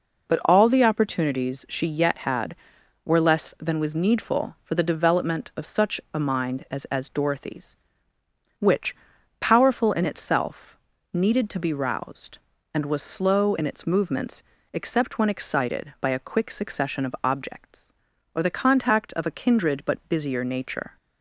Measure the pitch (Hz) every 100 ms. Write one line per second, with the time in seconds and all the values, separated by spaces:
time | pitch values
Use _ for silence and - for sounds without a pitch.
0 | _ _ _ 165 - 185 226 262 233 214
1 | 214 - 151 131 127 135 - - 170 151
2 | 165 - - 127 - - _ _ _ _
3 | - 165 160 160 - - 160 156 151 156
4 | 190 226 - - - - _ - 170 160
5 | 165 175 165 160 - - 160 - 214 -
6 | _ 156 143 131 127 131 - 143 - 135
7 | 131 - 143 139 - - - _ _ _
8 | _ _ _ _ _ _ 202 151 - -
9 | _ _ _ _ - 233 262 247 220 165
10 | 180 - - 143 - - - _ _ _
11 | _ 175 196 233 214 185 160 139 131 110
12 | - - - - _ _ _ 151 143 147
13 | - - 190 196 208 196 151 - - 185
14 | 185 135 - - _ _ _ 170 - 233
15 | 247 - 208 202 - 143 123 - 147 -
16 | 135 131 - 220 226 - 208 - 139 -
17 | 131 - 127 139 - - _ - _ _
18 | _ _ _ - 180 - 262 269 240 214
19 | - - 160 - - 233 170 139 - -
20 | _ 160 147 123 127 127 131 - - _
21 | _ _